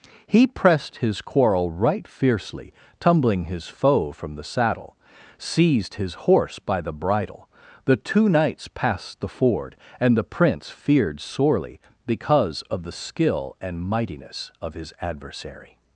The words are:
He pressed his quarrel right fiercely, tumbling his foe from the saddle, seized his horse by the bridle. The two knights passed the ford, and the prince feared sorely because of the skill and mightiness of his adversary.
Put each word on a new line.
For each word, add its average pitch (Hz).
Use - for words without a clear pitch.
He 240
pressed -
his 110
quarrel 95
right 113
fiercely, -
tumbling 123
his 82
foe 110
from 76
the 73
saddle, -
seized 156
his 92
horse 143
by 95
the 80
bridle. 90
The 131
two 214
knights 156
passed -
the 101
ford, 87
and 123
the 107
prince -
feared 104
sorely 104
because 117
of 90
the 82
skill 87
and 87
mightiness 92
of 80
his 78
adversary. 71